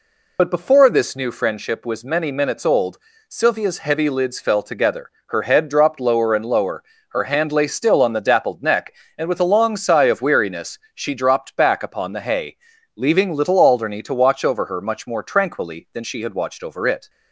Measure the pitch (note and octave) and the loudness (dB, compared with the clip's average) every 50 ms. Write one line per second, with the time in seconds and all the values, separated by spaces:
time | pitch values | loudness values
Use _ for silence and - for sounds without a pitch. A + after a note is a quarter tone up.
0 | _ _ _ _ _ _ _ - F3+ F3+ F3+ F3 - - C4 C#4+ C#4 B3 E3+ C#3+ | _ _ _ _ _ _ _ -2 -2 0 -2 -8 0 2 6 6 6 6 6 4
1 | B2 - - C3+ C3 B2 A2+ - B2 A2+ G#2+ G#2 - - A2+ A2 _ A#2+ A2+ A2 | 0 0 -6 -6 -6 -6 -4 -2 -2 -2 -2 -2 -4 -6 -6 -4 _ -6 -6 -6
2 | A#2 C3 D#3 F3 E3+ D3 C3+ C#3 C#3+ C3+ A#2+ - - E3 C#3+ A2 F#2 F#2 F2+ _ | -6 -4 -4 -2 -2 -4 -2 -2 -2 -2 -4 -2 0 2 2 2 0 -2 -6 _
3 | _ _ _ _ _ _ - - A3 A#3 G#3 A3 G#3+ F#3+ E3+ - - D3 D3 C#3+ | _ _ _ _ _ _ -6 0 0 0 0 0 -4 -4 -4 -4 -4 -4 -2 0
4 | D3+ D3 C3+ C3 C3 B2+ B2 - - A#2+ G#2+ G#2 G2+ - A#2 G#2 A#2+ G#2+ F2 D#2 | 0 0 0 0 -2 -2 -4 -4 0 0 0 0 0 -4 -2 0 0 0 0 -2
5 | C#2 - _ _ _ _ - A2 G2+ A2+ B2+ D3 D#3+ C#3+ C#3+ D3 D3+ D#3 D3+ - | -14 -16 _ _ _ _ -4 -4 2 4 2 2 2 2 2 4 4 4 2 0
6 | B2+ A#2+ A#2 A#2 A2+ A2+ A2 G#2+ A2 A#2 B2 A2 G2+ F#2 E2 D2+ _ _ _ _ | 0 0 2 2 2 2 0 0 0 0 0 0 0 0 -4 -8 _ _ _ _
7 | _ _ - - - C3 C#3+ D3+ D#3 D3+ D3 D3 D3+ C#3+ - - - A3+ G3 D3 | _ _ -6 -6 -4 -2 -2 -2 -2 0 0 0 0 0 -4 -2 2 2 4 4
8 | B2+ A#2 A2+ A2 G2+ B2+ A#2+ A2 - G#2 F2+ E2 A#2+ D#3 - F2+ - - _ _ | 4 2 2 0 2 2 2 2 2 -2 -8 -4 -2 0 0 0 -2 -8 _ _
9 | _ _ _ - E3 E3+ F3+ E3+ F3+ F3+ G3 A3 A3+ A3+ A3 G3 - - E3+ D3+ | _ _ _ -8 -6 -6 -2 0 2 2 4 2 2 0 -2 -4 0 2 4 4
10 | C#3 B2 A2 - B2 D3 D3 B2 A2 F#2+ F2+ E2+ E2+ - - _ _ _ _ - | 4 4 2 0 0 2 2 2 0 0 -6 -8 -10 -12 -16 _ _ _ _ -10
11 | - D3 C#3 A#2+ C3 C3 C3 C3+ - - _ - D#3 C3 G#2 - - G2 - G#2+ | -8 -8 -6 0 2 2 2 0 -2 -8 _ 0 2 2 2 -2 -4 -8 -6 -6
12 | F#2 F#2+ G2+ G#2 G2+ B2 A2+ F#2 D#2 D2+ _ _ _ _ _ _ _ _ _ G#2 | -6 -6 -6 -8 -4 -2 -4 -4 -4 -8 _ _ _ _ _ _ _ _ _ -2
13 | B2 C#3+ D#3+ F3+ G3+ F#3+ D#3+ C#3+ D3 F3+ F#3 F#3+ D#3+ C#3 B2+ A2+ A2+ G#2 G#2 G#2 | -2 2 2 2 0 0 -2 -2 0 2 4 6 6 6 4 2 -2 -6 -6 -10
14 | G#2 - C#3 B2 B2+ C3 C3+ - - C#3+ B2 G#2 F#2+ - F#2+ F2+ F#2+ A2 A2 - | -8 -6 0 2 2 2 2 2 0 -2 0 0 -4 -4 -4 -6 -4 -6 -6 -6
15 | - B2 A#2 A2 G2+ - - G3 G3 - - - F#2 E2 E2 E2 - _ _ A#2 | -8 -8 -8 -8 -8 -2 -2 -2 -2 -2 -6 -8 -8 -8 -8 -14 -14 _ _ -10
16 | A#2 - - A#2 A2 A2+ F#2+ F#2+ E2+ D#2+ - - - D#2+ D2+ F2 G#2 B2 G2 - | -10 -8 -8 -6 -8 -6 -4 -4 -6 -6 -6 -10 -12 -10 -8 -4 -2 -2 -2 -4
17 | - _ _ _ _ _ | -8 _ _ _ _ _